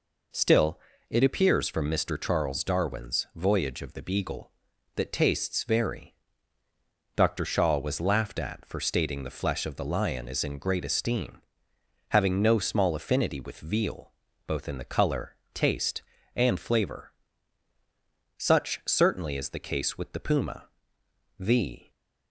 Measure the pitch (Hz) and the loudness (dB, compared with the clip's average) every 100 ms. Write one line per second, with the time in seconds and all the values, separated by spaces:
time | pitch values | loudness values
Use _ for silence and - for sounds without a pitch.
0 | _ _ _ - - 135 78 - - _ | _ _ _ -4 6 6 6 0 -20 _
1 | _ 120 135 - 190 78 65 82 73 78 | _ 4 4 4 4 4 0 -2 0 0
2 | - 76 - 85 71 69 - 92 80 58 | -2 -4 0 0 0 -2 -2 0 0 -4
3 | 60 - - 82 92 104 69 65 67 73 | -6 -8 -8 -2 2 2 0 -6 -10 -10
4 | - 101 92 65 - _ _ _ _ - | -2 -2 -2 -8 -10 _ _ _ _ -4
5 | 95 - 147 82 - - - 113 101 - | -4 2 2 2 -4 -6 0 0 0 -6
6 | 76 _ _ _ _ _ _ _ _ _ | -14 _ _ _ _ _ _ _ _ _
7 | _ - 90 - 82 - 85 73 71 73 | _ 2 2 2 -2 2 2 2 0 -2
8 | 87 104 - - 71 - - 78 - 90 | 0 0 -2 -6 -6 -10 -10 -6 -2 0
9 | 78 69 65 - 85 73 78 71 71 90 | 0 -4 -6 -2 -2 0 -4 -6 -2 0
10 | 101 65 62 65 71 71 95 92 71 - | -2 -4 -6 -4 -4 -4 -2 -2 -2 -4
11 | - 120 73 - _ _ _ _ _ _ | -2 -2 -4 -12 _ _ _ _ _ _
12 | _ 107 98 95 110 113 - 107 95 78 | _ 2 4 4 4 2 2 2 2 0
13 | - 131 95 71 64 - 80 107 95 - | 0 0 0 -4 -8 -12 -4 -2 -2 -6
14 | - _ _ _ - 76 78 65 60 - | -16 _ _ _ -4 -4 -2 -6 -2 2
15 | 95 65 55 _ _ - 143 82 - - | 2 2 -6 _ _ 0 0 2 -4 -6
16 | _ _ _ - 123 92 - 117 87 52 | _ _ _ 0 2 0 0 0 0 -6
17 | - _ _ _ _ _ _ _ _ _ | -14 _ _ _ _ _ _ _ _ _
18 | _ _ _ _ - 160 - - - - | _ _ _ _ 2 2 2 -8 -4 2
19 | 180 139 80 69 65 80 - 71 69 - | 2 2 -4 -4 -4 -8 -4 -2 -2 -4
20 | 87 - - 147 80 - - _ _ _ | -6 -6 0 2 2 -6 -16 _ _ _
21 | _ _ _ - 95 123 73 58 - _ | _ _ _ -6 2 2 2 -6 -18 _
22 | _ _ _ | _ _ _